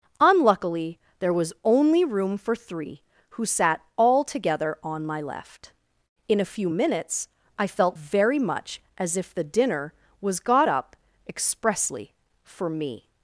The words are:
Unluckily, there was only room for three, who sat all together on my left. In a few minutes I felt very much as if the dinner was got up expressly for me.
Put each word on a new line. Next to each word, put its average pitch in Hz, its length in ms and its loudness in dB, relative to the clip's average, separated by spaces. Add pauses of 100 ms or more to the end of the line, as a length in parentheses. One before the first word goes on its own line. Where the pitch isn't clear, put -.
(180)
Unluckily, 190 800 4 (200)
there 180 140 2
was 170 200 0 (100)
only 302 400 4
room 202 340 -2
for 226 180 -4
three, 160 460 -12 (340)
who 226 100 -4
sat 165 360 0 (160)
all 254 260 4
together 156 600 -4
on 156 220 -6
my 156 160 -6
left. - 500 -14 (560)
In 208 120 2
a 196 60 0
few 190 240 -6
minutes 190 600 -2 (300)
I 202 100 -2
felt 180 300 0
very 208 440 0
much 170 420 -6 (160)
as 180 200 -4
if 185 160 -8
the 175 100 -4
dinner 156 500 -2 (280)
was 196 180 -4
got 269 300 2
up 135 280 -2 (320)
expressly - 880 -4 (300)
for - 260 -6
me. 151 360 -6 (180)